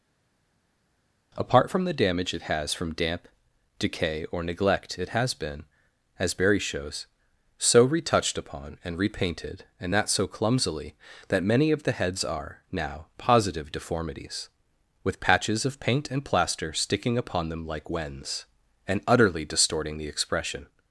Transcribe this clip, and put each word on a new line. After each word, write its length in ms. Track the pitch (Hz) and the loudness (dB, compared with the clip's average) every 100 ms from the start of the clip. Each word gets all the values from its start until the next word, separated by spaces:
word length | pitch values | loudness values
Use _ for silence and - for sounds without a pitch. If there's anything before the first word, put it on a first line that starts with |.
| _ _ _ _ _ _ _ _ _ _ _ _ _ | _ _ _ _ _ _ _ _ _ _ _ _ _
Apart 360 | - - 123 127 | -8 6 6 6
from 160 | 190 | 0
the 80 | 180 | -2
damage 400 | 147 101 87 92 | 2 2 2 -2
it 100 | 85 | -6
has 300 | - 78 76 | -2 -2 -2
from 220 | - 85 | -4 -4
damp, 340 | 80 82 87 - _ _ _ _ _ | -2 -2 -2 -8 _ _ _ _ _
decay, 460 | 101 - 82 78 - | -4 -2 -2 -2 -4
or 120 | 87 | -4
neglect, 560 | 85 85 98 85 - - | -4 0 2 2 -2 -8
it 120 | 90 | -4
has 220 | 113 123 | -2 -2
been 300 | - 78 73 - _ _ _ _ _ | -4 -6 -8 -14 _ _ _ _ _
(as 140 | 90 | -4
Barry 260 | - 92 104 | 2 4 4
shows) 480 | - 73 73 - - _ _ _ _ _ | 0 -6 -8 -10 -14 _ _ _ _ _
so 280 | - 120 | 8 8
retouched 520 | 127 165 - 95 - - | 8 2 2 0 0 -6
upon, 420 | - 71 71 76 | -8 -12 -12 -12
and 140 | 90 85 | -8 -2
repainted, 680 | 104 - 92 80 87 87 - _ | -2 0 -4 -2 -10 -12 -18 _
and 160 | 90 | -2
that 160 | 101 - | 0 0
so 160 | - 95 | -2 -2
clumsily, 720 | - 107 127 95 78 76 _ - - - | 0 2 2 0 -4 -10 _ -20 -20 -2
that 160 | 95 | 0
many 280 | 95 120 156 | 2 4 4
of 120 | 147 | 2
the 80 | - | -2
heads 320 | - 92 95 | -2 -2 -2
are, 380 | - 78 73 - _ | -4 -4 -8 -16 _
now, 360 | 92 73 73 - - | -6 -6 -8 -14 -6
positive 520 | - 120 98 80 73 | 4 4 4 -6 -8
deformities, 760 | - - 82 80 67 - - - _ _ _ _ _ | -10 -6 -4 -4 -8 -10 -12 -12 _ _ _ _ _
with 160 | 98 - | -6 0
patches 460 | - 90 - 110 135 | 4 4 4 -2 -2
of 140 | - | -2
paint 300 | - 131 147 | 0 0 -2
and 140 | 135 | -6
plaster 480 | 139 92 82 - 80 | 0 2 2 -2 -4
sticking 460 | 78 - 101 123 120 | -4 -2 -2 0 -2
upon 320 | - 90 82 | -2 -4 -2
them 180 | 82 80 | -6 -6
like 240 | 78 - | -8 -4
wens, 560 | 85 76 67 69 - - _ _ _ - | -6 -6 -8 -8 -10 -10 _ _ _ -4
and 140 | 101 | -2
utterly 400 | - 120 107 82 | 4 6 6 4
distorting 520 | 76 80 - 80 76 78 | -4 0 0 0 -4 -6
the 100 | 78 | -8
expression. 640 | - - 82 - - 73 _ _ | -6 -4 -4 -4 -10 -14 _ _